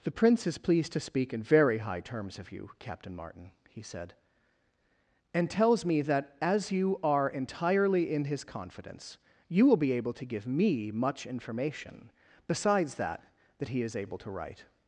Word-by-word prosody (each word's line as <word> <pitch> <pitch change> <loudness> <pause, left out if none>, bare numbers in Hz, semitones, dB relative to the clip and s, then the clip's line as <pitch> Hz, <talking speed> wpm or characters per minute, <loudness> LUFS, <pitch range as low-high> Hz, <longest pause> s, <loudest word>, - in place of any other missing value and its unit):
"The - - -3
prince 230 -2 +4
is 170 - -2
pleased 170 -3 +1
to 155 - -1
speak 135 -3 -3
in 115 -1 -6
very 140 -2 +6
high 100 -5 -6
terms 105 -1 -10
of - - -15
you, - - -13
Captain 95 -2 -12
Martin," 85 +2 -15 0.2
he 110 - -16
said, 85 -5 -12 1.2
"and 170 0 +1
tells 225 +1 +3
me 160 -4 +2
that 140 -1 -1
as 200 +5 0
you 190 0 0
are 140 -2 +2
entirely 170 +7 +1
in 145 -1 0
his 140 -1 -5
confidence 90 -6 -13 0.3
you 195 +9 +6
will 250 -5 +8
be 145 -6 +1
able 120 -1 -2
to 130 - -12
give 110 -3 -8
me 130 - +1
much 125 +6 -3
information 125 +3 -8 0.3
besides 180 -2 +1
that - - -6 0.3
that - - -7
he 125 0 -2
is 115 -2 -5
able 100 0 -7
to - - -12
write." - - -11
140 Hz, 175 wpm, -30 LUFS, 115-175 Hz, 1.2 s, will